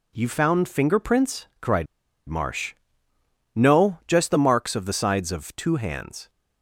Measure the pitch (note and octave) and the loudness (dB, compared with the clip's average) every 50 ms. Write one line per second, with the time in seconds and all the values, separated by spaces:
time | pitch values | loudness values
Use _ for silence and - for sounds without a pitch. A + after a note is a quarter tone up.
0 | _ _ _ A2+ A#2 A#2+ - - D3+ D3+ F3 F3 F3+ - - - C3+ D3+ F#3 A3 | _ _ _ -4 -4 -4 0 0 2 2 2 2 0 -2 0 0 0 2 0 -2
1 | _ - A#3 B3+ C4+ - - - - _ _ _ - - G#2+ F2 D#2+ - _ _ | _ 0 2 2 2 0 -4 -12 -14 _ _ _ -2 0 0 0 -2 -6 _ _
2 | _ _ _ _ _ D2 D#2+ D#2+ D2+ C2 - - - - - _ _ _ _ _ | _ _ _ _ _ -8 -6 -4 -4 -4 -6 -8 -10 -10 -12 _ _ _ _ _
3 | _ _ _ _ _ _ _ _ _ _ _ A2+ A#2+ C#3 D3 D#3+ F#3+ G#3 F3 - | _ _ _ _ _ _ _ _ _ _ _ 4 4 6 6 6 4 2 0 -6
4 | _ - E3+ E3+ E3 - F3 D3+ C#3+ C3+ B2 A#2 _ - - A#2 F#2 G2 F#2+ - | _ 0 0 0 2 2 0 2 4 4 2 2 _ -4 -8 -6 -4 -4 -4 -2
5 | - G2+ G2 G2 F2+ E2+ F#2 D#2+ D2 - - - - E3+ E3 C#3+ A2+ E2+ C#2+ C2 | 0 0 0 -2 -2 -4 -8 -8 -8 -12 -14 -8 -4 -4 -2 -2 -4 -6 -6 -8
6 | G#1 - - - - _ _ _ _ _ _ _ | -10 -12 -16 -18 -20 _ _ _ _ _ _ _